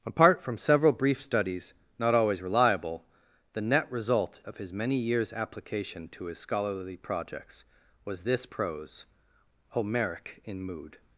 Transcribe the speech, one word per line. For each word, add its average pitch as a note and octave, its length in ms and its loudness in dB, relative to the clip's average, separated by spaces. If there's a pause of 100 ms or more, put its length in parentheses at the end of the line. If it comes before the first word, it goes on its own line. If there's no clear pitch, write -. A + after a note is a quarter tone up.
Apart E3 380 6
from A#2+ 160 -6
several D3 360 4
brief C3+ 280 0
studies, F#2+ 540 -2 (240)
not A#2 160 4
always G#2 260 4
reliable, F#2 640 2 (480)
the A2 80 -4
net B2+ 300 0
result A2+ 540 0
of - 120 -12
his F2+ 160 -10
many A2+ 220 -2
years' A#2 380 0
application G#2 760 -6
to - 180 -12
his E2+ 140 -8
scholarly G2 580 -4
projects - 680 -8 (380)
was F#2 200 -8
this A#2+ 240 0
prose, D#2 580 -6 (680)
Homeric G#2+ 760 -4
in F#2+ 180 -8
mood. D#2+ 360 -10 (180)